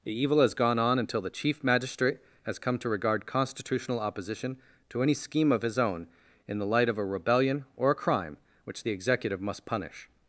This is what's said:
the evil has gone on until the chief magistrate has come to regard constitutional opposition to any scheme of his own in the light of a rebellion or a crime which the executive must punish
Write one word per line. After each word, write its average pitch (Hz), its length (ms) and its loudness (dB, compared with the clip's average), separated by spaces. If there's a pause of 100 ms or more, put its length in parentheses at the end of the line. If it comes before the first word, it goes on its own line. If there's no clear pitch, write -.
the 107 100 -6
evil 139 280 2
has 120 120 6
gone 117 260 2
on 123 200 2
until 113 220 -2
the 92 80 -6
chief - 340 -4
magistrate 127 560 0 (240)
has 107 160 -6
come 123 200 0
to 120 100 -4
regard 107 360 0
constitutional 127 760 -2
opposition 107 580 -6 (320)
to 120 120 -2
any 143 120 4
scheme 151 380 2
of 113 100 4
his 113 180 -2
own 90 280 0 (400)
in 104 120 -4
the 104 60 -2
light 117 240 4
of 107 80 -2
a 104 80 -2
rebellion 127 600 2 (100)
or 131 160 2
a 147 40 2
crime 90 420 -2 (260)
which - 200 -10
the 117 60 0
executive 101 500 0
must 98 260 -6
punish - 440 -6 (200)